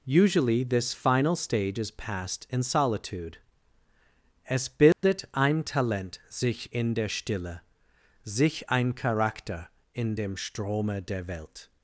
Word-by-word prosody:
Usually 140 - +4
this 125 -1 +1
final 135 +6 +3
stage 115 - -2
is 110 -2 -3
passed 95 -5 -6
in 125 0 0
solitude: 110 - -1 1.1
Es 130 -1 -1
bildet 180 +8 +5
ein 140 +4 +3
Talent 110 - -2
sich 120 -3 -3
in 115 -1 -1
der 110 -2 -1
Stille, 90 -5 -4 0.6
Sich 145 +9 +1
ein 125 -1 +2
Charakter 110 -7 -2 0.3
in 115 -3 -2
dem 105 -3 -4
Strome 105 0 -3
der 95 -1 -7
Welt. 80 -4 -11
115 Hz, 120 wpm, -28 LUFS, 100-130 Hz, 1.1 s, bildet